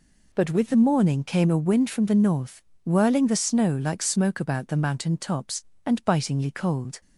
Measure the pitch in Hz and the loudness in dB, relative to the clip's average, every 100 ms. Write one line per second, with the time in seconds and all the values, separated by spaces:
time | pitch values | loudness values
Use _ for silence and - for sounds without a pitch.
0 | _ _ _ - 160 165 226 240 247 285 | _ _ _ -4 0 0 2 2 4 4
1 | 185 139 143 180 170 160 156 220 254 - | 2 0 -2 0 2 2 2 0 0 -2
2 | 208 208 208 151 131 - _ - - 180 | 2 4 4 0 -4 -14 _ -12 -2 2
3 | 220 269 262 220 - 233 208 135 143 165 | 2 2 2 0 0 0 2 0 -2 -4
4 | - 196 190 - 156 131 131 151 151 139 | -2 0 0 -2 -4 -4 -2 -2 -2 -4
5 | 165 165 - 151 - - - - - 233 | -4 -4 -4 -6 -6 -12 -12 -12 -4 -2
6 | - 165 - 139 139 - 185 139 123 - | 0 0 0 -4 -4 -4 -4 -4 -6 -14
7 | _ | _